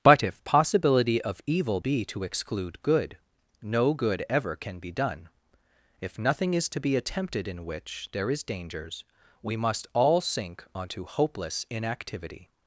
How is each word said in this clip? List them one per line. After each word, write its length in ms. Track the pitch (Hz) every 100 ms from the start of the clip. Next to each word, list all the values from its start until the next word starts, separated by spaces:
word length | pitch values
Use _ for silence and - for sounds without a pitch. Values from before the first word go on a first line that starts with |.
But 200 | 143 147
if 200 | 98 -
possibility 760 | - 147 156 202 151 131 117 113
of 200 | 110 -
evil 340 | - 170 135 95
be 280 | 127 139
to 180 | 101 104
exclude 580 | 92 - - 101 90 -
good, 340 | - 156 85 - _ _ _ _
no 320 | 104 117 127
good 320 | 151 113 92 85
ever 260 | 135 107
can 240 | 78 - 90
be 120 | 87
done. 360 | 92 135 80 82 _ _ _ _ _ _ _
If 180 | 95 -
nothing 360 | 113 151 185
is 160 | 175 -
to 100 | 147
be 160 | 135
attempted 520 | 131 - - 190 107 90
in 180 | 87
which 420 | 85 78 - - -
there 180 | 101 104
is 120 | 147
dangers, 600 | - 98 87 82 82 - - _ _ _
we 140 | 107 113
must 300 | 117 107 -
all 280 | 117 135 175
sink 420 | - - 92 90 -
onto 320 | 92 92 -
hopeless 600 | 90 - 151 - 82 - -
inactivity. 800 | 117 113 123 - 95 82 - 90 _